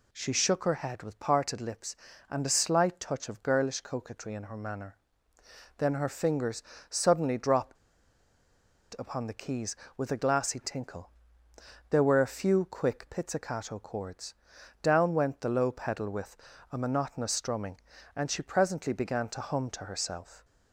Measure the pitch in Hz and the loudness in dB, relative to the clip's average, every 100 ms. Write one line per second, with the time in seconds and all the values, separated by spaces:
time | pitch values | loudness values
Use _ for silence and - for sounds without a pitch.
0 | _ - - 123 - 185 175 156 135 123 | _ -6 -2 2 2 2 2 0 -4 -8
1 | 107 - - 143 139 123 113 107 - - | -12 -8 2 4 2 -6 -8 -8 -12 -14
2 | - - _ 143 135 - - 165 180 180 | -20 -20 _ -4 2 2 4 4 4 0
3 | - 135 - 107 - 135 135 - - 127 | -6 -6 -6 -6 2 4 2 -2 -6 -8
4 | - 110 110 107 101 110 107 101 98 - | -8 -12 -8 -8 -8 -8 -6 -6 -10 -16
5 | _ _ _ _ - - - - 143 139 | _ _ _ _ -20 -20 -20 -2 0 0
6 | 143 - 165 147 120 110 - - - - | -2 0 0 2 -2 -4 -14 -20 -8 2
7 | 180 170 147 123 139 131 - _ _ _ | 4 4 4 0 4 2 2 _ _ _
8 | _ _ _ _ _ _ _ _ _ - | _ _ _ _ _ _ _ _ _ -12
9 | - 131 113 - - 127 110 - - - | -8 -6 -6 -8 -6 -4 -4 -10 -14 -6
10 | 131 131 135 139 135 127 - 135 123 87 | -4 0 2 2 0 -6 -8 -8 -8 -12
11 | - _ _ _ _ - - - _ 151 | -14 _ _ _ _ -20 -20 -20 _ 6
12 | 139 135 131 - 190 190 180 - 135 - | 8 6 4 2 4 4 2 0 0 0
13 | - - - 156 - 113 - 107 - 107 | -8 -8 -4 -6 -4 -6 -6 -10 -8 -8
14 | 95 90 - _ _ - - _ 156 156 | -8 -10 -14 _ _ -20 -20 _ 4 4
15 | 175 160 143 135 120 123 127 123 - 113 | 4 2 0 0 0 2 2 0 -4 -4
16 | 104 101 - - - - - 131 127 135 | -4 -4 -8 -16 -20 -20 -10 -4 -2 0
17 | 135 - 117 - - 113 101 90 _ - | -2 -4 -4 -2 -2 -2 -4 -8 _ -20
18 | - - 143 - - - 185 175 - 120 | -14 -6 -4 -4 0 2 2 0 -4 -2
19 | 117 120 117 - - 143 127 - 98 92 | -2 -2 -2 -6 -4 -2 -2 -8 -10 -6
20 | - 87 - - _ _ _ | -6 -6 -10 -20 _ _ _